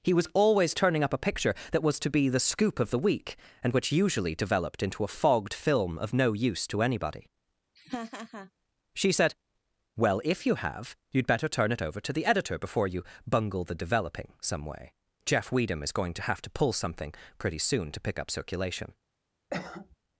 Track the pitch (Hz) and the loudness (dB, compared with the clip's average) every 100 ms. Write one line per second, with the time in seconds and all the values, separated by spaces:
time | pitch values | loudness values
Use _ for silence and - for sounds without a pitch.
0 | - 175 170 190 214 202 165 - 190 160 | 4 2 4 4 6 6 4 4 4 4
1 | 143 135 202 - 117 - - 156 151 - | 2 2 -2 0 0 -2 -2 2 2 2
2 | 147 147 135 127 - - 214 - 117 123 | 2 4 4 2 0 2 0 2 0 2
3 | 196 143 - - - - 127 127 - 151 | 2 0 -4 -16 -20 -4 0 2 2 4
4 | 202 - 85 80 98 98 82 - 98 - | 4 2 -2 -2 0 0 0 -2 -4 -2
5 | 104 - 156 120 101 - - 135 92 82 | -4 2 4 4 0 -4 0 2 0 -2
6 | 107 123 127 104 123 90 - 101 120 113 | -2 2 2 2 0 -2 -4 0 0 0
7 | 78 - _ _ _ _ _ _ - 247 | -4 -6 _ _ _ _ _ _ -8 -8
8 | 226 208 226 214 190 _ _ _ _ - | -8 -12 -14 -14 -16 _ _ _ _ 0
9 | 196 175 165 - _ _ _ _ _ - | 2 4 2 0 _ _ _ _ _ 2
10 | 110 98 151 185 269 190 80 - - - | 2 4 0 0 0 0 -2 -6 -14 -16
11 | _ 131 123 117 156 - 107 117 80 101 | _ 0 2 0 0 0 0 0 -2 -4
12 | - 147 - 220 - 85 92 117 98 90 | -4 -2 2 2 0 -6 -2 0 0 -2
13 | - - - 113 107 92 87 85 85 113 | -8 -18 -2 0 0 -4 -4 -6 -2 -2
14 | 82 - - _ - 78 76 - 64 _ | -2 -8 -14 _ -6 -6 -6 -12 -16 _
15 | _ _ - 131 - 127 110 82 71 - | _ _ 0 0 2 0 0 -2 -2 -4
16 | 90 82 - 98 - - 143 - 90 78 | -4 -4 -4 -4 -6 0 0 0 -4 -6
17 | 73 - - _ 95 80 - 131 78 - | -10 -12 -20 _ -4 -2 -2 -2 -2 -6
18 | - 73 71 - - 90 92 - - _ | -6 -6 -6 -8 -6 -4 -4 -6 -10 _
19 | _ _ _ _ _ 175 - - - - | _ _ _ _ _ -8 -8 -14 -16 -20
20 | _ | _